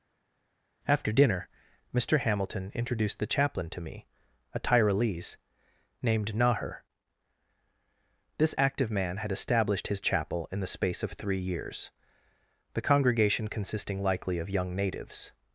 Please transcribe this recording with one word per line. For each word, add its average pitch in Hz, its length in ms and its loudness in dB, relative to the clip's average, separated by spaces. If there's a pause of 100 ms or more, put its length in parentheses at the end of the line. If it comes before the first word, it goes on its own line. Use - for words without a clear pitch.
(880)
After 139 240 0
dinner 113 360 4 (440)
Mister 127 260 2
Hamilton 101 560 -2
introduced 113 460 -2
the 139 60 0
chaplain 101 440 -2
to 85 100 -6
me, - 280 -10 (440)
a 117 60 -6
Tyrolese, 107 800 2 (680)
named 110 320 0
Naher. 113 460 0 (1600)
This 156 180 4
active 135 340 0
man 95 280 -2
had 104 120 -4
established 104 580 0
his 101 120 -2
chapel 85 500 -2
in 101 100 -2
the 95 60 -2
space - 360 -2
of 101 100 -4
three 95 280 -2
years, 82 500 -6 (840)
the 117 80 -2
congregation 117 680 2
consisting 101 540 -2
likely 95 380 0
of 87 100 -4
young 92 260 0
natives. - 580 -4 (220)